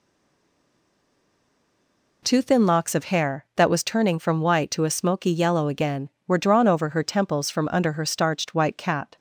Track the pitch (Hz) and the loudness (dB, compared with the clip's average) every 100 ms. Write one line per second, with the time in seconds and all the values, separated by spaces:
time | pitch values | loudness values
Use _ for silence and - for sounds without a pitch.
0 | _ _ _ _ _ _ _ _ _ _ | _ _ _ _ _ _ _ _ _ _
1 | _ _ _ _ _ _ _ _ _ _ | _ _ _ _ _ _ _ _ _ _
2 | _ _ - 247 - 262 196 170 - 156 | _ _ 0 0 4 4 4 2 0 -4
3 | - 180 143 135 _ - 170 170 - 226 | -2 0 0 -4 _ 0 2 2 -2 0
4 | 214 165 - 160 160 170 - - 156 - | 0 0 -2 0 2 0 0 -2 -2 0
5 | 175 190 185 165 170 175 147 139 151 139 | -2 -2 -2 0 0 2 0 -2 -4 -4
6 | 139 _ - 180 202 220 233 165 156 160 | -8 _ -2 0 4 4 4 2 0 -2
7 | 147 208 196 147 143 - 151 180 165 151 | -2 -2 0 -2 -2 -4 -2 0 -2 -2
8 | 151 - 165 156 - 165 156 - - 151 | -6 -2 -2 -2 -4 -2 -2 -2 -4 -4
9 | 139 - | -6 -16